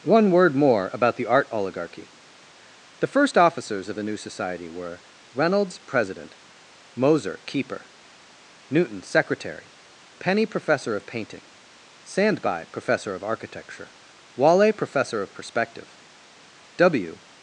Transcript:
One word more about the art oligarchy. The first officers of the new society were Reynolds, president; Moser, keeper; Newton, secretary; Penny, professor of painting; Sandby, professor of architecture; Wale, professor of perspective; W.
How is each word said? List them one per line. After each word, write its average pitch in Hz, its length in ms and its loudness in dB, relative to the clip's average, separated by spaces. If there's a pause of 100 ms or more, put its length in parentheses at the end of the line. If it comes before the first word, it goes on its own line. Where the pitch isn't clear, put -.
One 208 280 6
word 175 240 6
more 123 380 4
about 117 240 2
the 117 100 -4
art 127 240 2
oligarchy. 92 600 -8 (880)
The 165 60 0
first 185 300 2
officers 117 500 2
of 101 100 -8
the 104 80 -6
new 107 140 -6
society 90 520 -8
were 87 340 -12 (320)
Reynolds, 180 440 0
president; 92 580 -4 (580)
Moser, 120 520 0
keeper; - 420 -8 (840)
Newton, 127 320 -2
secretary; - 680 -4 (480)
Penny, 208 260 0
professor 151 480 -2
of 98 100 -8
painting; 101 380 -12 (600)
Sandby, 120 680 0
professor 110 460 -4
of 92 80 -10
architecture; - 680 -10 (440)
Wale, 180 340 6
professor 131 500 -4
of 92 140 -10
perspective; - 640 -8 (800)
W. 113 420 2 (240)